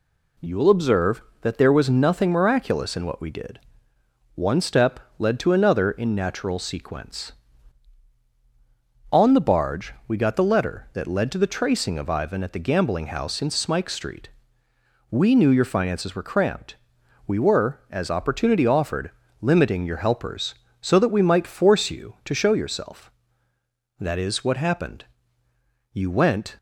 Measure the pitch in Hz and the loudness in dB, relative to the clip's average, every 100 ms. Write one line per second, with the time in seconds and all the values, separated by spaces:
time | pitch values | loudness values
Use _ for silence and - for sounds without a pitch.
0 | _ _ _ _ 170 90 160 196 143 98 | _ _ _ _ -8 0 4 4 4 2
1 | 87 117 - _ 117 - 131 143 131 127 | 2 -2 -10 _ -4 2 4 4 4 2
2 | 147 180 185 175 196 262 - 82 69 - | 2 2 0 2 2 0 -2 -4 -4 -6
3 | 87 - 80 - - - _ _ _ _ | -6 -6 -8 -10 -12 -16 _ _ _ _
4 | _ _ _ - 90 147 - 131 123 - | _ _ _ -4 0 0 2 2 2 0
5 | - _ 107 127 175 185 202 120 98 - | -20 _ -2 0 2 4 4 4 0 0
6 | 117 101 92 - 98 90 - 90 - 67 | -2 -2 -4 -4 -6 -6 -6 -10 -10 -14
7 | - - - - _ _ - _ _ _ | -14 -16 -16 -20 _ _ -20 _ _ _
8 | _ _ _ _ _ _ _ _ _ _ | _ _ _ _ _ _ _ _ _ _
9 | - 151 226 269 151 87 69 80 - - | 0 4 6 4 4 2 0 -6 -10 -16
10 | - 107 110 143 190 220 120 - - - | -8 -2 0 2 2 2 0 -8 -12 -8
11 | 80 92 120 185 196 - 254 247 - 78 | -4 -2 -2 -2 -4 -2 -2 -2 -2 -6
12 | 73 78 78 95 90 92 82 165 156 87 | -4 -4 -4 -6 -6 -6 -2 0 0 -2
13 | 78 80 76 - 147 - - 165 185 - | -6 -8 -8 -6 -6 -4 -4 -4 -4 -10
14 | 69 - - _ _ _ _ _ _ _ | -10 -12 -20 _ _ _ _ _ _ _
15 | _ 117 202 262 147 131 123 101 90 87 | _ 0 4 6 6 4 2 -2 -2 -4
16 | 95 95 - 202 156 - - - _ _ | -8 -10 -2 0 0 -4 -16 -20 _ _
17 | _ _ - 101 160 190 113 - _ 92 | _ _ -4 0 2 2 0 -4 _ -8
18 | 85 87 - - 226 214 117 143 147 67 | -4 -4 -4 0 2 2 4 2 0 -6
19 | - _ _ _ 110 175 123 92 87 85 | -8 _ _ _ 2 4 4 0 -4 -2
20 | 110 123 - - - - _ _ - 180 | -2 -2 -6 -8 -10 -10 _ _ 2 4
21 | - 208 180 170 175 - 185 208 - - | 4 2 4 2 0 2 4 4 0 -8
22 | - - - 143 208 214 73 - - - | -14 -18 -8 -2 0 0 -4 -8 -12 -16
23 | - _ _ _ _ _ _ _ _ _ | -20 _ _ _ _ _ _ _ _ _
24 | 92 87 92 - 123 127 170 170 67 55 | -6 -4 -4 -4 -4 -2 -2 -4 -8 -12
25 | - _ _ _ _ _ _ _ _ 101 | -20 _ _ _ _ _ _ _ _ -6
26 | 92 92 170 104 - - | -2 0 0 0 -6 -18